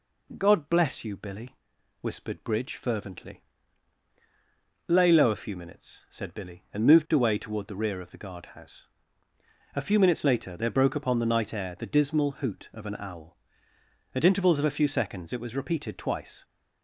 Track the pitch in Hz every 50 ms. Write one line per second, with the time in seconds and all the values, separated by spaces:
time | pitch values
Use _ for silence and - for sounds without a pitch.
0 | _ _ _ _ _ _ - 143 196 202 208 170 143 _ 170 175 170 131 - -
1 | - 110 101 95 - 101 98 104 117 120 _ _ _ _ _ _ _ _ _ _
2 | - 117 - - _ 113 107 - _ 120 110 113 127 - - - - 127 113 104
3 | - 101 90 - - 92 87 - _ _ _ _ _ _ _ _ _ _ _ _
4 | _ _ _ _ _ _ _ _ _ _ _ _ _ _ _ _ _ - 170 185
5 | 180 175 170 156 143 117 104 - - - 98 90 87 85 - - - - - -
6 | _ _ - - 107 87 - 107 95 90 90 92 _ _ - 107 110 131 160 165
7 | - _ 165 139 123 113 107 104 - 107 107 107 95 - 101 95 110 107 98 92
8 | 90 - - 95 - 98 90 87 - - - 82 80 - - - - _ _ _
9 | _ _ _ _ _ _ _ _ _ _ _ _ _ _ - - 139 - 208 208
10 | 196 180 170 - - 143 127 113 - - 90 85 113 117 104 135 131 131 - 143
11 | - 131 123 117 117 117 117 117 110 - - 104 95 90 87 - 113 98 135 147
12 | 147 139 156 151 143 143 135 - - 117 92 _ - - - 113 104 104 104 -
13 | 101 95 87 85 80 85 _ _ _ _ _ _ _ _ _ _ _ _ _ _
14 | _ _ _ 131 131 185 190 - 175 185 160 139 143 151 - - 151 143 - 135
15 | 107 - - 92 85 82 127 120 110 117 110 135 131 - 170 147 - 113 98 -
16 | - 135 87 80 73 - - - - _ _ _ _ _ _ _